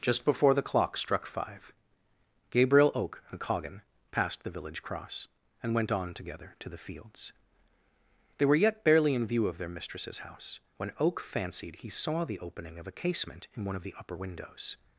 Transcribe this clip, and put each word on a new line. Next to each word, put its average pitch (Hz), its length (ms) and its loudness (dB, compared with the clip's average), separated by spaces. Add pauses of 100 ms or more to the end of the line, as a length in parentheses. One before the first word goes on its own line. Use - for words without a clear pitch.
Just - 240 0
before 139 300 6
the 135 80 0
clock - 340 2
struck - 300 -2
five - 460 -10 (760)
Gabriel 139 460 6
Oak 98 260 -2 (100)
and - 80 -10
Coggan 90 420 -2 (320)
passed 92 320 -2
the 104 40 -4
village 78 320 -8
cross, - 460 -8 (340)
and 117 140 0
went 113 160 2
on 90 220 0
together 85 480 -10
to - 80 -8
the 87 100 -10
fields. - 540 -12 (1040)
They 147 80 4
were 143 100 8
yet 214 300 2
barely 156 280 8
in 120 140 2
view 113 180 4
of 87 140 0
their 87 100 -4
mistress's - 500 -8
house, - 420 -8 (160)
when 104 220 -4
Oak 165 200 2
fancied 90 580 -4
he - 120 -8
saw 160 360 0
the 110 140 -6
opening 85 400 -8
of 82 100 -10
a 92 40 -8
casement - 640 -4
in 104 100 -4
one 95 100 -2
of 92 60 -6
the 90 160 -10
upper 92 180 -8
windows. 87 640 -8 (220)